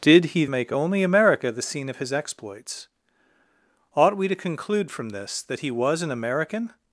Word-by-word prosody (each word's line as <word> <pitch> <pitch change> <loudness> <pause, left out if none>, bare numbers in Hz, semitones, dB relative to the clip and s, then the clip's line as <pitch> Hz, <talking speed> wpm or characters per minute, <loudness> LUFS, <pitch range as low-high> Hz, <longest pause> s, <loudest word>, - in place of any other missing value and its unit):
Did 165 +3 +9
he 160 0 +1
make 130 -3 -3
only 175 +8 +1
America 185 - +5
the 120 +2 -8
scene 135 +1 -5
of 130 - -9
his 140 -1 -6
exploits? 110 -8 -7 1.1
Ought 185 +7 +5
we 195 -1 -1
to 190 - 0
conclude 195 +3 -3
from 115 - -9
this 100 -1 -7
that - - -7
he 145 - -4
was 135 +7 0
an 170 -4 -3
American? 155 - -3
150 Hz, 180 wpm, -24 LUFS, 125-185 Hz, 1.1 s, Did